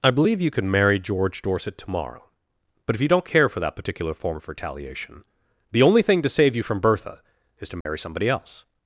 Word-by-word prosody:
I 130 - +8
believe 155 - +2
you 165 - +2
can 95 -9 -3
marry 100 +1 +4
George 95 0 -3
Dorset 95 -2 -4
tomorrow; - - -8 0.6
but 115 - 0
if 115 - -7
you 145 - +3
don't 180 +2 +2
care 155 -4 +7
for - - -8
that - - -4
particular 80 -2 -6
form - - -6
of - - -18
retaliation, 70 -1 -11 0.5
the 120 +3 +6
only 220 +11 +7
thing 195 -6 +3
to 140 - +1
save 140 -5 +4
you 115 - -2
from 110 -3 -4
Bertha 110 -1 0 0.4
is - - -10
to - - -11
marry 75 -2 -7
somebody 85 -2 -3
else." - - -4
110 Hz, 215 wpm, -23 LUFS, 90-150 Hz, 0.6 s, I